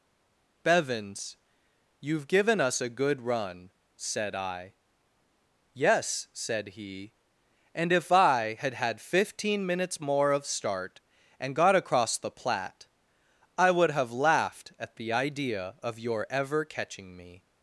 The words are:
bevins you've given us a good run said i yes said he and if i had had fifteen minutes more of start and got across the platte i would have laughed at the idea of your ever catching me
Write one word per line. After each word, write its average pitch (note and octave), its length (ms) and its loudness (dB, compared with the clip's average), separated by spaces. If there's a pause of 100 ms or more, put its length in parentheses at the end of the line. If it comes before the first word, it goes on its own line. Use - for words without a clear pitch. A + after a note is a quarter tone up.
(640)
bevins B2+ 720 0 (640)
you've D3 280 -4
given G3+ 320 4
us C3 200 2
a B2 100 -2
good C3+ 320 0
run G2 500 -4 (240)
said G#2 380 -4
i F#2+ 400 -6 (1000)
yes D#3+ 580 0
said G#2+ 380 -6
he G2 440 -12 (600)
and E3+ 180 0
if F3 200 2
i C3 440 6
had C3 180 -4
had A#2 280 -4
fifteen G#3 640 0
minutes F3+ 360 -4
more C#3+ 300 2
of C#3+ 140 0
start F#2+ 560 -4 (380)
and C3+ 160 -6
got F3+ 200 6
across C3 420 2
the G#2+ 140 -6
platte - 560 -6 (680)
i F#3 140 6
would F3 200 4
have C3+ 200 0
laughed B2+ 680 0
at - 160 -10
the A2+ 180 -4
idea B2 680 -4
of A2+ 160 -6
your A2+ 300 -2
ever C#3 360 -2
catching G2 500 -10
me F2+ 300 -20 (180)